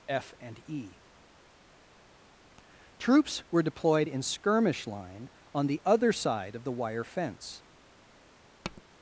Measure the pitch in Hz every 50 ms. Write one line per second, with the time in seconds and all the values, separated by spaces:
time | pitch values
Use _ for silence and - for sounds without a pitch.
0 | _ - 139 127 - - - - 123 120 110 - - - 156 147 113 95 87 -
1 | - - - - - - - - - - - - - - - - - - - -
2 | - - - - - - - - - - - - - - - - - - - -
3 | - - 262 302 294 - - - - - - 170 160 156 - - - 165 156 156
4 | 156 156 135 131 131 - - - - 202 214 226 233 185 135 - - 117 104 101
5 | 95 90 92 104 123 139 - - - - - 143 143 139 143 156 - 180 214 226
6 | 240 233 196 - - 151 117 104 92 98 110 117 123 139 123 120 120 110 110 117
7 | 117 - - 185 170 127 87 - - - - - - - - - - - - -
8 | - - - - - - - - - - - - - - - - - - - -